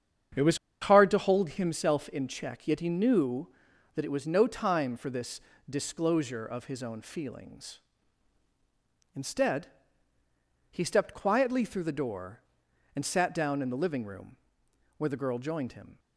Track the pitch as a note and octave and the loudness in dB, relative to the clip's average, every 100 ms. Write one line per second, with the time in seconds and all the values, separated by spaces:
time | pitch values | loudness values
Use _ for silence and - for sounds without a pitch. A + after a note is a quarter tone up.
0 | _ _ _ - D3 E3 _ _ - G3+ | _ _ _ 2 2 2 _ _ 8 10
1 | G3+ G3 - F#3+ E3+ - F3 D#3 E3+ D3 | 10 4 4 2 2 0 -2 0 0 0
2 | - D3 C3 - C#3 A#2+ - D3 E3+ E3+ | -2 -6 -6 -6 -10 -6 -2 0 0 2
3 | A#3 A3+ C3 B2 E3+ _ _ _ _ - | 4 4 4 -2 -6 _ _ _ _ -6
4 | C#3+ C#3+ C#3 F3+ B3 - G#3+ E3+ C3+ A#2+ | -4 -4 0 2 2 2 0 0 -2 -4
5 | C#3+ B2 A#2 - - _ - C#3+ - - | -6 -6 -8 -12 -18 _ -8 -6 -6 -2
6 | E3 E3 B2+ A#2+ A2 A#2+ - B2+ B2 A2 | 2 2 0 -8 -8 -10 -8 -8 -8 -10
7 | - F3+ C3 - G2+ - - - _ _ | -10 -8 -8 -10 -16 -18 -18 -18 _ _
8 | _ _ _ _ _ _ _ _ _ _ | _ _ _ _ _ _ _ _ _ _
9 | _ C3+ C3+ - C4 C#3 - _ _ _ | _ -10 -6 0 0 0 -6 _ _ _
10 | _ _ _ _ _ _ _ - F3 G#3 | _ _ _ _ _ _ _ -6 0 0
11 | - - G3+ A3+ C4 B3+ A3+ G3 D#3+ C#3+ | 0 -4 0 2 2 0 -2 -2 -4 -2
12 | B2+ G2 F#2 A2 _ _ _ _ _ - | -4 -4 -10 -14 _ _ _ _ _ -6
13 | C3+ F#3+ F3+ E3+ D3 C#3+ C3 B2+ F3+ C#3 | -2 0 0 0 0 0 -2 -2 -2 -2
14 | G#2 G2 G2+ - _ _ _ _ _ _ | -6 -10 -14 -20 _ _ _ _ _ _
15 | D3+ C3 C3+ A#2+ C3+ D#3+ B2 - G#2 - | -4 -2 -2 -2 -4 -4 -6 -8 -18 -20
16 | _ | _